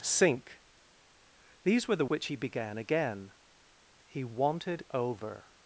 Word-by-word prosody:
Sink!'" - - +4 1.0
These 225 +6 +4
were 215 - +4
the 145 -7 +1
which 155 - 0
he 145 - -3
began 115 -6 -5
again. 115 -7 -1 0.7
He 135 -2 -7
wanted 155 +9 -1
over. 120 -4 -4
135 Hz, 115 wpm, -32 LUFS, 115-165 Hz, 1.0 s, Sink